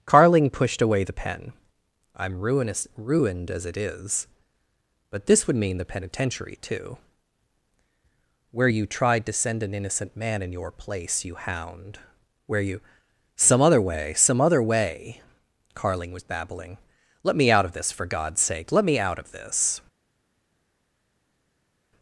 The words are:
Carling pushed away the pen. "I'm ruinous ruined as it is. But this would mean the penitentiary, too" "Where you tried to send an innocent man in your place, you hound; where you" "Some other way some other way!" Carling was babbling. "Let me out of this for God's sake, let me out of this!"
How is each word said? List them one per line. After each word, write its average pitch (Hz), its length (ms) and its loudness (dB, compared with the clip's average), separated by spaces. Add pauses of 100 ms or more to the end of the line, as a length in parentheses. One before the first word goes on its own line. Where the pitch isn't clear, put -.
Carling 160 440 8
pushed - 320 -2
away 107 220 2
the 101 100 -6
pen. 87 400 -10 (600)
"I'm 95 240 -8
ruinous 117 480 -2 (100)
ruined 107 520 -2
as 90 160 -6
it 87 120 -6
is. 92 500 -6 (840)
But 101 160 -8
this 214 220 4
would 156 80 0
mean 98 220 0
the 87 80 -4
penitentiary, - 760 -6
too" - 360 -8 (1500)
"Where 123 160 2
you 107 180 2
tried 120 400 2
to 110 60 -4
send 113 300 -2
an 101 120 -4
innocent 98 420 -6
man 110 260 -4
in 90 100 -6
your 90 200 -8
place, - 520 -6
you 85 120 -10
hound; 87 640 -10 (460)
where 104 160 -2
you" 98 200 -4 (540)
"Some 123 260 6
other 156 180 8
way 80 340 -2
some 127 280 2
other 156 200 4
way!" 110 600 -2 (520)
Carling 90 380 -4
was 90 120 -12
babbling. 87 540 -10 (460)
"Let 185 120 2
me 131 160 6
out 101 140 6
of 85 80 -6
this - 180 -6
for - 140 -6
God's 80 360 -4
sake, - 300 -2
let 208 120 4
me 151 140 2
out 95 220 -2
of - 120 -20
this!" - 500 -4 (2250)